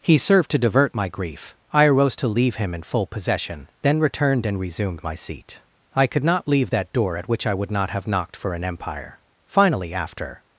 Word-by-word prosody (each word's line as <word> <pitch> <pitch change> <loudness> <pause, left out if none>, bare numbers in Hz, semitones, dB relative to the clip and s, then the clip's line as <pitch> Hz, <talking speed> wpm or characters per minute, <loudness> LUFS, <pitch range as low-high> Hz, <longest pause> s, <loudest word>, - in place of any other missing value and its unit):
He 165 -3 +7
served 185 +5 +5
to 145 - +4
divert 125 +2 +3
my 100 -3 -2
grief; 85 -5 -9 0.2
I 150 0 +7
arose 140 -2 +4
to 130 - -1
leave 120 +2 +1
him 100 -6 -4
in 85 - -9
full - - -1
possession, 75 -4 -4
then 150 +2 +3
returned 140 -5 +1
and 100 -2 -2
resumed 90 -1 -5
my 80 -1 -5
seat. 90 - -9 0.3
I 135 0 +5
could 145 +3 -2
not 170 0 +1
leave 140 -3 +2
that - - -2
door 95 -9 0
at 90 - -10
which 115 -1 -1
I 105 - +2
would 100 +1 -4
not 100 -2 -1
have 100 0 -5
knocked 90 -5 -2
for 95 -3 -5
an 85 +1 -6
empire. 90 -2 -8 0.3
Finally, 160 - +3
after 90 -4 -7
110 Hz, 215 wpm, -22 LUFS, 90-140 Hz, 0.3 s, He